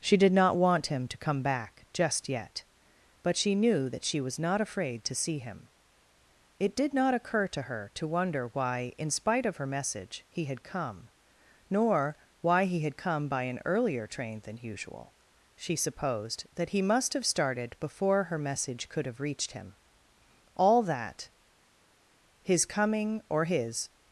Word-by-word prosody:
She 205 - +6
did 195 -1 +7
not 185 -2 +6
want 175 -5 +5
him 130 -4 -3
to 120 +1 -9
come 145 -1 -1
back 125 -8 -3
just - - +1
yet, - - -5 0.6
but 175 0 +1
she 205 +2 +4
knew 205 - +4
that - - -9
she 155 - +1
was 130 0 -4
not 175 +6 +1
afraid 185 - -3
to 130 - -1
see 160 +5 0
him. 115 - -12 0.9
It 200 +2 0
did 280 +2 +1
not 260 -1 +4
occur 225 -4 +1
to 140 - -5
her 105 -4 -8
to 160 - -4
wonder 165 -7 -1
why 125 -2 -2
in 155 -1 -4
spite 220 - +2
of 205 -6 -1
her 140 -3 -5
message 135 -9 -4
he 170 - -5
had 135 -5 -7
come, - - -7 0.6
nor 195 -9 +3 0.2
why 175 +3 +5
he 180 -3 -1
had 150 -3 -3
come 155 -5 -1
by 135 -2 -1
an 125 -1 -4
earlier 180 - +1
train 110 -3 -7
than 105 +1 -13
usual; 105 - -11 0.4
she 170 - -3
supposed 125 -8 -2
that 170 -1 -2
he 200 -1 +1
must 220 +9 +3
have 280 -5 -2
started 125 - +1
before 195 +5 +1
her 165 -3 -4
message 140 -3 -3
could 155 -3 -3
have 130 -2 -8
reached 145 -1 -3
him. - - -14 0.8
All 210 +6 +8
that, - - -5 1.2
his 180 -4 +6
coming 215 +1 0
or 155 +2 +2
his 120 -10 -1
155 Hz, 170 wpm, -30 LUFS, 130-195 Hz, 1.2 s, All